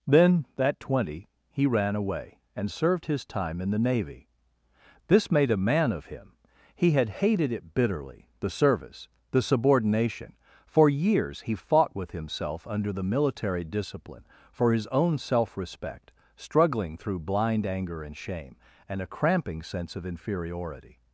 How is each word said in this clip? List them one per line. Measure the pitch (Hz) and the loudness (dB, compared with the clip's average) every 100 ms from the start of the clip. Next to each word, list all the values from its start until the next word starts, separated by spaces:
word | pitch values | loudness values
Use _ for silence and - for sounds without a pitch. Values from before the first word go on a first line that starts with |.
| - | 6
Then | 147 180 180 - | 6 8 4 0
that | - 131 - | -2 -2 -2
twenty | - 131 87 78 104 _ _ | -2 -2 0 -6 -12 _ _
he | - 139 | -2 0
ran | 113 101 | 2 0
away | 104 98 82 - _ _ | 0 -2 -4 -8 _ _
and | - 101 | -8 -8
served | - 165 180 | -2 -2 -2
his | - 143 | -4 -6
time | - 104 82 85 | -4 -4 -4 -2
in | 95 | -2
the | 107 | 0
Navy. | 120 123 80 64 _ _ _ _ _ _ - _ - | 0 0 -4 -10 _ _ _ _ _ _ -20 _ 2
This | 202 - | 2 4
made | 151 135 | 2 4
a | 101 | 2
man | 98 151 151 | 2 2 0
of | 85 - | -2 -8
him. | 76 - _ _ _ _ | -14 -16 _ _ _ _
He | _ 175 | _ 2
had | 143 113 | 4 0
hated | - 202 208 143 | 0 0 2 0
it | 113 82 | -2 -4
bitterly, | 131 117 87 67 64 _ _ | 0 0 0 -8 -16 _ _
the | 98 | -6
service, | - 143 107 64 - - _ _ | 2 4 4 -2 -18 -20 _ _
the | 131 | 0
subordination. | - 127 127 135 107 107 117 - - _ _ _ _ | 2 2 4 4 4 2 0 -4 -16 _ _ _ _
For | - 151 | 6 6
years | 143 185 196 73 - | 4 2 2 0 -6
he | - 104 | -6 -8
fought | _ 156 156 98 | _ 2 2 -2
with | 90 | -6
himself | 85 78 - 82 82 - | -8 -8 -6 -6 -6 -6
under | 107 104 | -4 -2
the | 95 | -2
military | 92 123 147 - 104 90 | -2 0 0 -2 -4 -4
discipline, | 82 104 98 92 - 62 - - _ | -4 -6 -6 -12 -16 -20 -20 -20 _
for | - 120 | 0 2
his | 113 104 | 2 0
own | 131 175 147 | 0 2 0
self | - 123 110 - | 0 0 0 -4
respect, | 90 - - - _ _ _ _ | -10 -8 -10 -12 _ _ _ _
struggling | - 151 165 120 87 82 | -2 2 2 2 -4 -6
through | - 92 | -6 -6
blind | 80 101 113 113 98 | -2 -2 0 0 -2
anger | 95 92 80 | -4 -6 -8
and | 76 76 | -10 -12
shame | - 87 65 - _ _ - | -10 -10 -10 -20 _ _ -10
and | 98 | -8
a | 92 | -8
cramping | - 151 185 120 80 | -2 0 0 -4 -10
sense | - 90 87 - | -8 -8 -6 -8
of | 90 | -8
inferiority. | 85 - 95 85 87 85 67 - - _ | -8 -6 -6 -4 -6 -8 -10 -18 -20 _